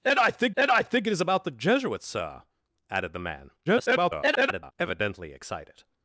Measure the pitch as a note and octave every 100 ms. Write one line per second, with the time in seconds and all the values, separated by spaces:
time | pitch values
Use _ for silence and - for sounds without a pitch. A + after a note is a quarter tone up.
0 | C4 C#4+ A3 - A#3+ G3+ C#4 A#3 - B3
1 | G#3+ F#3 F3 F#3+ F3 A#2+ D3 C4 B3 G2+
2 | - G2+ D#2+ C2 _ _ _ _ _ F#2+
3 | F2+ F2 F2 D2 C2+ _ D#3 A#3 - B3+
4 | F3 - C#4 - C4+ F#2 - _ F3 F#2
5 | G#2 F#2+ E2 C#2 - F2 - - _ _